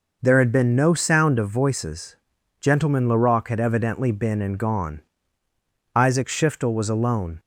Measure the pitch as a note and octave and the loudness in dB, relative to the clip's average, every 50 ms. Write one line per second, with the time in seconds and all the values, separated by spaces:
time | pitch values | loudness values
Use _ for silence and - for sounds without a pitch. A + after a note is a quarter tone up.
0 | _ _ _ _ - B2+ B2+ C3 C3 A#2+ A2+ C3+ B2 A#2+ A#2+ C3 D3 E3 F3 - | _ _ _ _ 2 4 4 4 4 4 2 2 2 2 2 2 2 2 2 0
1 | - - E3 D#3 D#3 D#3 C3+ A#2 G#2 G2+ G#2 B2 C#3 C#3 B2+ - - D#2+ D#2 E2 | 0 0 2 2 4 2 2 0 -2 -2 -2 -2 -2 -2 -2 -4 -8 -10 -10 -12
2 | - - _ _ _ _ _ _ _ _ _ _ - C#3 C#3+ C#3+ D#3 D3+ C#3+ C3 | -14 -18 _ _ _ _ _ _ _ _ _ _ 0 0 2 2 2 0 0 0
3 | B2 A#2+ A#2 A2+ A#2+ B2 A#2 A2+ - - A#2+ G#2+ A#2 A#2+ A2+ A2+ A2+ A#2 G#2 - | 2 2 2 2 4 4 2 2 0 -4 -4 -2 0 0 0 0 -2 -2 -4 -2
4 | C3 B2+ A2 G2+ A#2 A2+ G#2+ G#2+ G2+ G2 G2 F#2+ A2+ A2 A2 G2+ F2 D#2 D2+ C#2+ | -2 -4 -2 -2 -4 -2 -2 -2 -2 -4 -4 -4 -2 -2 -2 -2 -4 -6 -8 -12
5 | _ _ _ _ _ _ _ _ _ _ _ _ _ _ _ _ _ _ _ A#2+ | _ _ _ _ _ _ _ _ _ _ _ _ _ _ _ _ _ _ _ 2
6 | B2+ C3 B2 C3+ B2 - - - D#3+ D3+ - _ - A#2+ A2+ A2 G#2+ G#2 A2 A2 | 2 2 2 0 -4 -4 -2 -2 -2 -2 0 _ -4 -2 -2 -2 -2 -2 -2 0
7 | A#2 A#2+ A#2+ A2 F#2 E2 E2 D#2+ _ | 0 0 -2 -2 -4 -6 -10 -12 _